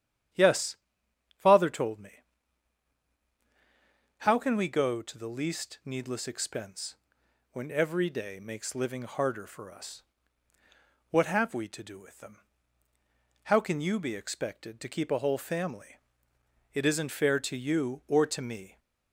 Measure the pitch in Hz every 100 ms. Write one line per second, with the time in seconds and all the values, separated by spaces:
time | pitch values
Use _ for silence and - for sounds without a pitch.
0 | _ _ _ - 180 - - - _ _
1 | _ _ _ _ 190 196 170 - 120 107
2 | 101 - _ _ _ _ _ _ _ _
3 | _ _ _ _ _ _ _ _ _ _
4 | _ _ - 240 269 220 180 151 135 117
5 | - 117 113 120 156 165 - - 139 131
6 | 123 120 - - - 123 101 98 - -
7 | _ _ _ _ _ 127 147 143 160 175
8 | 175 131 104 98 107 110 - 123 127 127
9 | 117 - 139 110 95 - 101 85 - -
10 | _ _ _ _ _ _ _ - _ _
11 | _ 160 160 202 226 123 110 - 107 98
12 | 92 - - 104 _ _ _ _ _ _
13 | _ _ _ _ - 214 214 151 165 214
14 | 147 104 - - 117 - 117 113 127 -
15 | 151 143 143 135 - 170 180 104 - -
16 | _ _ _ _ _ _ _ 139 139 147
17 | 147 - 143 139 - 131 131 160 127 135
18 | - 147 151 - 123 110 95 _ _ _
19 | _